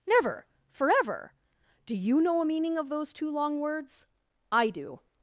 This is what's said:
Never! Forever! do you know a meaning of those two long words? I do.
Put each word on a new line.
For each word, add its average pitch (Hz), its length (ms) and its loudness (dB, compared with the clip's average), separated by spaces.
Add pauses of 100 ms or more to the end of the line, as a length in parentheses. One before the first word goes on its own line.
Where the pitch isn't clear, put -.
Never! 392 380 2 (240)
Forever! 277 640 0 (520)
do 233 120 -4
you 226 240 4
know 339 200 2
a 320 40 0
meaning 320 320 0
of 302 100 -4
those 302 240 -4
two 311 180 -6
long 294 300 -2
words? 302 480 -6 (440)
I 226 180 2
do. 139 300 -10 (240)